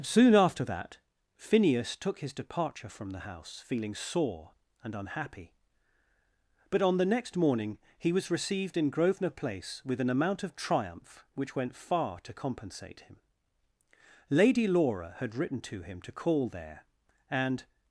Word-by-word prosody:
Soon 225 - +8
after 180 -10 +6
that 110 - -8 0.4
Phineas 160 - +3
took 195 0 -4
his 140 -3 -7
departure 160 +2 -5
from 100 -4 -11
the 95 -1 -10
house, - - -12
feeling 110 -5 -4
sore 110 - -3 0.3
and 110 -1 -8
unhappy. 100 -1 -9 1.2
But 195 +1 +2
on 185 -1 +4
the 185 - +4
next 235 +2 0
morning 120 - +1 0.2
he 170 - +1
was 190 0 -1
received 190 +1 -1
in 150 -4 +3
Grosvenor 175 +5 +1
Place 110 -11 -7
with 130 -1 -3
an 130 -1 +1
amount 175 +10 +1
of 175 -7 -7
triumph - - -3
which 135 0 -6
went 125 -3 -3
far 160 - -2
to - - -14
compensate - - -9
him. - - -24 1.1
Lady 220 - +6
Laura 120 - +1
had 125 -4 -6
written 135 -4 -3
to 105 -5 -10
him 90 +1 -13
to - - -14
call 150 -8 0
there, 80 -6 -14 0.4
and 130 -1 -1
140 Hz, 155 wpm, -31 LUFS, 115-180 Hz, 1.2 s, Soon